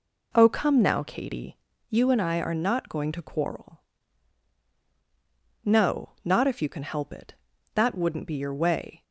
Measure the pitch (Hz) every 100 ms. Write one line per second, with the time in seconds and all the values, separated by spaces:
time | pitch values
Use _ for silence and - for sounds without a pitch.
0 | _ _ _ 233 226 - 294 277 185 104
1 | 147 - - 123 127 - _ _ _ 220
2 | 254 247 170 170 160 160 180 247 - 156
3 | 151 156 - - - - - 160 _ _
4 | _ _ _ _ _ _ _ _ _ _
5 | _ _ _ _ _ _ 208 220 170 -
6 | - _ 170 190 269 247 143 - 143 151
7 | 143 - - _ _ _ _ - 240 180
8 | 170 151 - 143 139 139 170 165 50 -
9 | _